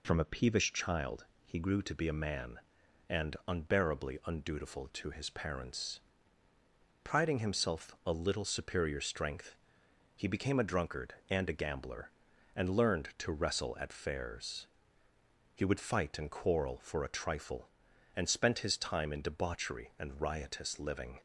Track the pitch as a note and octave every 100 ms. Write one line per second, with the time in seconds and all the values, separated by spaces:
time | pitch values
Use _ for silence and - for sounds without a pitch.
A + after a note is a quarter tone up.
0 | - E2 D#2 - A#2+ G#2+ - - - E2+
1 | C2 A#1+ - _ - F2 F2 G2+ F#2+ D#2
2 | D#2+ D2+ D2+ C#2+ A#1+ A1+ _ _ _ _
3 | - E2+ D2+ - - F2 D#2 G2 E2+ D2
4 | C2+ C2 - E2 D2+ D2+ C#2+ C#2+ C2+ -
5 | D2+ D#2 D2+ - D#2+ C#2 B1+ - - -
6 | _ _ _ _ _ _ _ _ _ _
7 | - D3 E3 C3+ A2 - - E2 - -
8 | - E2 F2 G2 G2+ - - F#2 D#2+ C#2+
9 | - - D#2 C#2+ - - _ _ _ _
10 | _ - G2 G2+ C3+ C3+ G2 F#2 E2+ C2+
11 | B1 - _ F#2+ F2+ D#2 D2+ C#2 B1 A#1+
12 | - _ _ _ _ - F#2 G2 A#2 F2
13 | - - - D#2 D#2+ - C2+ - C#2+ -
14 | - C#2 B1 A1+ - - - _ _ _
15 | _ _ _ _ _ - F#2+ G2 - A2+
16 | D2+ - D2 - G2 E2 C2+ C2 - D#2
17 | C2+ - - F3+ - B1+ - _ _ -
18 | _ - F2 - A#2+ A#2 G#2 - - F2
19 | D2+ D2 D#2+ D2+ F2 F2 - A#1 A#1+ -
20 | D#2 C2+ D2+ D#2 C#2+ - - - D2 C#2+
21 | A#1+ C2+